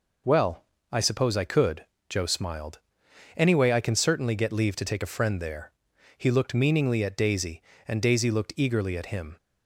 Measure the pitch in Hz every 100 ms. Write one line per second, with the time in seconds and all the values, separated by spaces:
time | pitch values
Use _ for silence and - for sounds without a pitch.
0 | _ _ 123 156 98 82 _ _ _ 123
1 | - 110 127 101 92 - 107 78 - _
2 | _ 101 87 - 90 80 76 - _ _
3 | _ - - - 165 165 123 120 117 113
4 | - 160 123 107 110 107 107 98 101 104
5 | 98 - 113 95 82 76 - _ _ _
6 | - _ 131 123 131 120 139 156 135 117
7 | 98 98 107 98 90 82 _ - - 110
8 | 120 120 120 107 107 - 135 113 98 87
9 | - 101 80 80 _ _